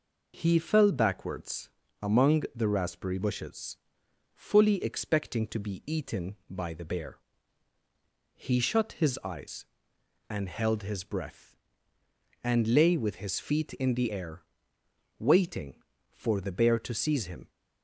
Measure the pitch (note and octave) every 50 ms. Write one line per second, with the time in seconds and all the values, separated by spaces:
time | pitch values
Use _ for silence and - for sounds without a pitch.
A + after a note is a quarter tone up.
0 | _ _ _ _ _ _ - - - E3 E3+ D#3+ - - - G#3+ G#3 G#3 D#3+ A#2+
1 | A#2 G2+ F2+ - - F2 D2+ C2 - - - - - _ _ _ _ _ _ _
2 | - G#2 G#2 A#2+ C3 C#3+ D#3 D#3 C#3 - _ A#2 A#2 G#2 G#2 G2 F2+ F2 - _
3 | - F#2 F#2 F#2 G2 G#2 F#2 - - D2 - - - - - _ _ _ _ _
4 | _ _ _ _ _ _ _ _ - - - G#3 A3 G#3 G#3 F#3 - A2+ - -
5 | - _ D#3+ D#3 - - - A2+ A2 - - A2 G2+ G#2 F#2+ F#2 _ - D#3+ D#3+
6 | C#3+ - - F#2+ E2+ F#2 G2+ _ _ _ G2 F#2 F2 E2+ E2 D#2+ F2 E2 F#2+ E2+
7 | D#2 C#2 - _ _ _ _ _ _ _ _ _ _ _ _ _ _ _ _ _
8 | _ _ _ _ _ _ _ _ - - B2+ B2 A#2+ - - A3 G#3+ - - -
9 | D#3+ C#3+ B2+ - - F#2+ F2 D2 - - - - - _ _ _ _ _ _ _
10 | _ _ _ _ _ _ G#2+ G2+ G2 F#2 - - A2+ A2 A2 G#2 F#2+ G2 G#2+ F#2
11 | - _ G#2 F#2 D2+ C#2+ - - - _ _ _ _ _ _ _ _ _ _ _
12 | _ _ _ _ _ _ _ _ - A#2+ B2 A#2+ A2 A2 A#2+ D3 D#3+ F3 F3+ D3+
13 | A2+ G#2 - - G#2 F#2+ - - - - D3 D#3 D#3 - - - C3 C3 B2 B2
14 | B2 A2 G#2 F#2+ F2+ E2 D#2+ - _ _ _ _ _ _ _ _ _ _ _ _
15 | _ _ _ _ G#2+ A#2+ E3 G3+ F#3 - - F#2+ D2+ C#2 - _ _ _ _ _
16 | _ _ _ _ - A#2+ G#2+ G2 F2+ G2 F2+ G2+ A#2 A#2 A#2 A2+ - - A2+ -
17 | - D3+ D3+ C3+ G2 E2+ F2 C2 D2 _ _ _ _ _ _ _